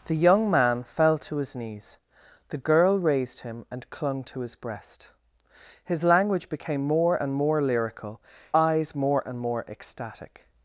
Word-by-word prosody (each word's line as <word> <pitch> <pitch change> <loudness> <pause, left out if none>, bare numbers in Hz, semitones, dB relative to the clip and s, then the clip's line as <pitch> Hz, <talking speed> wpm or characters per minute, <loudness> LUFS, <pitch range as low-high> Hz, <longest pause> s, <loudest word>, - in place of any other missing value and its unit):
The 160 - -1
young 185 +7 +5
man 125 -7 +3
fell 160 +5 +3
to 150 - -5
his 140 -2 -2
knees; 110 -4 -9 0.5
the - - -6
girl 165 +8 +4
raised 135 -7 0
him, 115 -1 -11
and 125 0 -11
clung 135 -3 -4
to 130 - -8
his 120 -2 -5
breast. - - -9 0.7
His 175 -2 -3
language 180 +2 +3
became 150 -2 -4
more 160 +5 +2
and 140 -1 -3
more 150 +2 +1
lyrical, 115 -4 -3 0.3
eyes 160 -1 +3
more 140 -1 +1
and 125 -1 -8
more 120 -1 -3
ecstatic. - - -9
145 Hz, 160 wpm, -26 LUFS, 125-160 Hz, 0.7 s, young